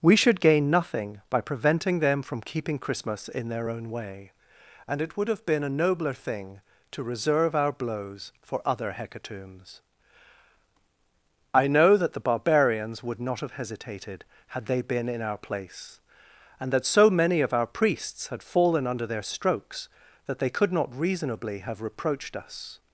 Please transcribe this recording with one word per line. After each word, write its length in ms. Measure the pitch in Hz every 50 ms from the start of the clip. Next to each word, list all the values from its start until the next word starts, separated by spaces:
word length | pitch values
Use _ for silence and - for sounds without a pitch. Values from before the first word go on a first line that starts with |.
| -
We 120 | 165 214
should 260 | - - 254 214 -
gain 300 | - 160 156 151 143 143
nothing 480 | 156 175 165 - - 117 104 104 104 101 _ _
by 120 | 131 120
preventing 580 | - - 147 117 117 151 160 165 - 190 180 170
them 240 | 151 139 139 143 135
from 180 | - 139 117
keeping 380 | - - - 160 147 - 151 139
Christmas 480 | - - 123 - - 117 107 104 -
in 220 | - - 135 113 117
their 200 | 117 117 117 117
own 220 | 117 117 113 113
way, 420 | 113 120 110 101 95 98 98 95 _ _ _ _ _ - - - - - - -
and 140 | 143 143
it 160 | 160 160 - 202
would 100 | 208 220
have 160 | 220 - _
been 180 | - 156 147
a 80 | 147 139
nobler 440 | 135 143 165 185 185 160 165 147 127
thing 480 | - - 139 117 104 98 95 98 98 _ _ _ _ _ _
to 100 | - -
reserve 520 | 127 117 123 113 - 151 147 156 165 165 147
our 180 | 151 143 143
blows 600 | 139 _ 127 117 110 104 101 98 101 101 - - _ _
for 220 | _ - 139 127 -
other 320 | - 127 101 117 104 92 -
hecatombs. 840 | 113 - - 90 - - 110 98 98 95 95 92 92 - - - _ _ _ _ _ _ _ _ - - - _ _ _ _ _ _ _ _ _ _ _ _ _ _ _ _ _ _ _ _ _ _ _ -
I 140 | 131 135 139
know 300 | 143 147 160 185 208 196
that 160 | 180 156 -
the 60 | 135
barbarians 840 | - 135 117 113 _ 165 156 147 143 123 113 107 107 113 113 107 -
would 160 | 120 117 98
not 200 | 123 131 123 -
have 140 | 151 131 -
hesitated 680 | - 123 104 110 - - 123 104 98 - 107 98 87 - _ _ - _ _
had 180 | - 127 113
they 140 | - 127 127
been 300 | 123 - 127 120 117 120
in 100 | 120 117
our 180 | 113 107 104 101
place, 600 | - - 110 101 95 92 - - - - - _ _ _ _ _ - - - _ - _ _ _
and 140 | 127 131
that 140 | 131 131 127
so 240 | - - 208 214 214
many 320 | 190 170 165 175 180 160
of 100 | 139 120
our 140 | 123 120 120
priests 640 | - _ - 220 214 143 - - - - - - -
had 140 | 127 117
fallen 440 | - - - 175 175 175 165 156 131
under 200 | 123 123 120 120
their 160 | 104 113 107
strokes 680 | 104 - - - - 190 151 101 - _ - - - _ _ _ - - _ _ _
that 120 | - 131 -
they 120 | 139 135
could 220 | - - 208 180
not 160 | 185 170 143 - 120 131
reasonably 600 | 160 185 190 160 165 131 113 98 - 107 101 98
have 240 | 92 117 110 101
reproached 540 | 110 107 - - - 160 143 139 - - -
us. 440 | 101 - - - - - - - - _ _